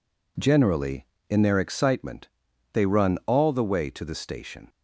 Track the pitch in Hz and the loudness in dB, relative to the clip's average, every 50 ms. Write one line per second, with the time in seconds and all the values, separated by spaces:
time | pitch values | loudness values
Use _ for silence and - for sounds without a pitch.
0 | _ _ _ _ _ _ _ - - 131 147 151 131 101 85 73 69 69 67 67 | _ _ _ _ _ _ _ -2 2 4 6 6 4 4 2 0 -2 -4 -6 -8
1 | - _ _ _ _ _ 104 104 107 104 101 95 90 - - - 143 135 131 - | -12 _ _ _ _ _ 2 2 4 4 2 0 0 -2 -4 -2 0 0 0 -2
2 | - 65 58 - - _ _ _ _ _ _ _ _ _ - 113 101 95 98 107 | -6 -12 -14 -14 -18 _ _ _ _ _ _ _ _ _ -2 0 0 2 2 2
3 | 101 92 92 - _ - 120 139 151 156 135 127 117 95 98 87 76 69 - - | 2 2 0 0 _ 0 0 2 2 2 0 -2 -2 -2 -2 -2 -2 -4 -8 -10
4 | 85 73 73 - - - 71 60 - - - - 52 55 _ _ | -10 -10 -8 -10 -10 -10 -10 -12 -12 -16 -18 -18 -20 -20 _ _